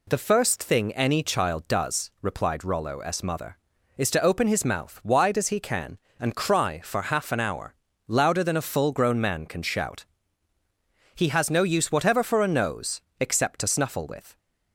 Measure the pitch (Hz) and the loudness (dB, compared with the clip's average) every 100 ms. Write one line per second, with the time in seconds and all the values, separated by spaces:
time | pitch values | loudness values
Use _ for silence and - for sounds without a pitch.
0 | - 143 - 220 247 - - 131 104 - | -2 -4 4 4 4 -2 2 2 2 0
1 | 135 156 151 - 90 82 - 104 69 - | 2 2 0 0 0 -2 0 0 0 -4
2 | - _ 98 - 92 78 92 85 78 71 | -6 _ -6 -2 -2 -2 -2 -2 -4 -8
3 | 80 - 92 82 55 - _ _ _ - | -8 -6 -4 -6 -8 -16 _ _ _ -4
4 | 135 165 170 185 226 214 135 92 - - | 0 4 2 4 2 2 0 -2 -4 -12
5 | 104 127 185 208 196 104 - 98 71 - | 2 4 4 0 -2 -4 -2 -4 -4 -14
6 | _ _ 120 - - 196 107 78 - 104 | _ _ -4 -2 2 2 2 -4 -6 -6
7 | 98 151 - 117 113 78 - _ _ _ | -2 -2 -2 -2 -2 -4 -10 _ _ _
8 | - 117 151 175 170 160 - 143 147 135 | -2 2 4 2 0 -2 -2 0 0 2
9 | 120 120 110 82 80 87 82 - 65 - | 2 2 0 -2 -6 -8 -4 -4 -4 -8
10 | - _ _ _ _ _ _ _ _ _ | -20 _ _ _ _ _ _ _ _ _
11 | _ - 165 160 151 160 190 165 - 151 | _ -2 0 0 2 2 2 0 2 2
12 | 180 233 226 220 202 147 92 57 - - | 2 2 2 2 2 2 0 -2 -8 -10
13 | _ _ 131 - 127 - - - 135 95 | _ _ -2 0 -2 -2 -2 0 -2 -4
14 | 76 - - _ _ _ _ | -8 -12 -16 _ _ _ _